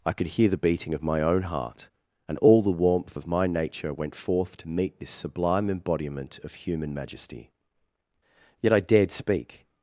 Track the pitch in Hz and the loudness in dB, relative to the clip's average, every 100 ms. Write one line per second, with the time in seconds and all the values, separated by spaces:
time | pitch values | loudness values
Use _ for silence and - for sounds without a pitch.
0 | 85 - 87 - 110 90 85 85 - 76 | -4 -2 -4 2 2 4 2 0 -4 -4
1 | 78 78 78 92 92 78 58 - - _ | -2 0 2 2 0 -6 -6 -12 -20 _
2 | _ _ - 76 - 113 101 85 90 90 | _ _ -10 4 6 8 6 2 2 2
3 | - - 76 85 92 82 80 - 78 71 | -2 -12 -4 0 0 0 -4 -6 -8 -6
4 | 76 - - 90 92 - 82 82 92 _ | -8 -8 -2 -2 -2 -8 -6 -4 -4 _
5 | - - 78 87 87 95 101 95 87 78 | -12 -8 -8 -2 0 0 -2 -4 -2 -2
6 | 73 69 67 - 73 - - 82 76 71 | -4 -8 -10 -14 -16 -10 -6 -4 -4 -6
7 | 65 - - 60 58 _ _ _ _ _ | -10 -12 -14 -14 -18 _ _ _ _ _
8 | _ _ _ _ _ _ 110 107 90 107 | _ _ _ _ _ _ 2 2 6 4
9 | 95 - - 92 - - _ _ | 4 -2 -2 -2 -4 -20 _ _